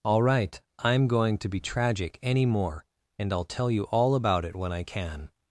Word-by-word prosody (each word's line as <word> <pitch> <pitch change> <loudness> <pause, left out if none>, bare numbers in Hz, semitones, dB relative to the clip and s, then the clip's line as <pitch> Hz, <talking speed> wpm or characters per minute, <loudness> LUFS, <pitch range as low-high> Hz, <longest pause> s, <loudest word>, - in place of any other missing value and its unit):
"All 110 +1 +4
right 125 -4 +2 0.2
I'm 125 +3 +4
going 115 -3 +2
to 110 - -5
be 95 0 -3
tragic 105 -7 -2
any 130 0 +2
more, 95 -9 -1 0.3
and 100 -1 -2
I'll 90 -1 -2
tell 125 +7 -2
you 110 -4 +1
all 120 +6 +3
about 95 -9 +2
it 85 - -9
when 95 -1 -5
I 85 0 -4
can. 80 -6 -8
105 Hz, 205 wpm, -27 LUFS, 90-120 Hz, 0.3 s, All